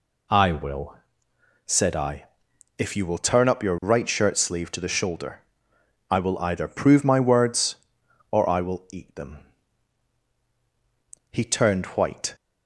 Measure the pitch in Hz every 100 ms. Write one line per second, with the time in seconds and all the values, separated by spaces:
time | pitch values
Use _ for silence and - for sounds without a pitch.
0 | _ _ _ 104 98 78 69 69 71 -
1 | _ _ _ _ _ _ - - 95 80
2 | 71 73 - _ _ _ _ - 110 104
3 | 87 87 - 123 127 120 101 87 92 117
4 | - - 104 - - 87 85 - 87 -
5 | 98 82 71 - _ _ _ _ _ _
6 | _ 92 90 92 87 85 78 - 139 143
7 | 139 131 123 120 120 117 - - _ _
8 | _ _ _ 107 95 90 90 90 _ 92
9 | - - 71 73 - _ _ _ _ _
10 | _ _ _ _ _ _ _ _ _ _
11 | _ - _ - 113 - 113 95 - -
12 | 85 - - - _ _